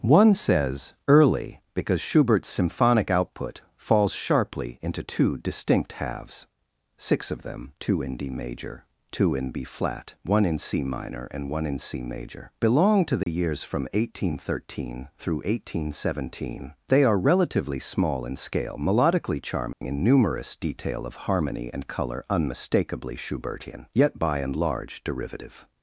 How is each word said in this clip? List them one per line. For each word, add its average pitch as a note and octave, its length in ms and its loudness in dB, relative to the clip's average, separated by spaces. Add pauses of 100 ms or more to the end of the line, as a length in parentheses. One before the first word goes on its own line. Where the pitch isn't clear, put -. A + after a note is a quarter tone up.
One G3 320 8
says C#2+ 600 0 (120)
"early" F2 540 6 (140)
because F2+ 260 0
Schubert's A#2 480 4
symphonic A2 600 2
output F2+ 500 -2 (160)
falls G#2 360 2
sharply C#2+ 680 -2
into E2 220 -4
two D2 360 0
distinct F#2 560 0
halves. A1+ 540 -8 (500)
Six - 360 -2
of B1+ 100 -6
them, A#1 380 -10
two F2+ 200 2
in C2+ 140 -4
D C2+ 160 -6
major, A#1+ 540 -8 (260)
two E2+ 240 2
in C2 160 -2
B C2 140 -6
flat, A#1+ 580 -6
one G#2 220 4
in E2 120 2
C D2 280 -2
minor A#1+ 480 -6
and C#2 180 -6
one D#2 160 -2
in C#2 120 -2
C - 220 -6
major, A#1 480 -10 (120)
belong F3 460 4
to B2 100 0
the F2 140 -2
years D#2+ 340 0
from C#2 300 -4
eighteen G2+ 420 0
thirteen C2 800 -6
through D#2+ 300 -2
eighteen E2+ 480 -2
seventeen. C2+ 800 -6 (140)
They C#3 140 4
are A2 280 4
relatively F#2 500 0
small C#2+ 460 -2
in C2 100 -6
scale, A1+ 420 -4
melodically G#2 640 0
charming, A#1+ 460 -6
in C#2+ 180 -2
numerous G2 520 4
detail B1+ 500 -4
of - 240 -8
harmony B1 420 0
and F2+ 140 -6
color B1 460 -6
unmistakably D2 840 -2
Schubertian, B1 800 -8
yet C#3 240 2
by D2+ 220 0
and C2+ 160 -4
large C2 480 -4
derivative. - 640 -8 (140)